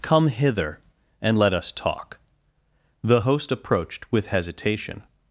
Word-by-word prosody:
Come 160 0 +5
hither, 110 - 0 0.4
and 110 0 +3
let 100 -2 +5
us 90 0 -2
talk." - - -5 0.8
The 120 +1 +5
host 140 +4 0
approached 130 - -2
with 110 -2 +2
hesitation. 95 +3 -3
110 Hz, 125 wpm, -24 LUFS, 100-135 Hz, 0.8 s, Come